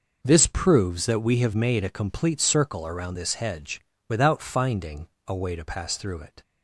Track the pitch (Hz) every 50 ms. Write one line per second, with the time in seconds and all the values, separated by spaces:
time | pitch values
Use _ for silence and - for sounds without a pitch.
0 | _ _ _ _ - 120 156 170 - - - - - 185 170 120 92 87 87 87
1 | - - 113 107 113 117 123 120 123 117 101 110 113 123 123 110 95 98 _ -
2 | 107 95 - - - 165 160 - - - - 151 143 - - 90 78 80 85 90
3 | 90 90 90 90 82 - - - 117 110 90 78 73 - - - _ _ _ _
4 | _ _ 113 110 135 156 151 - - - - 127 127 131 117 98 82 80 73 76
5 | 80 _ _ _ _ - 95 92 95 90 87 82 80 - - 92 85 - - -
6 | - 101 90 80 76 - _ - _ _ _ _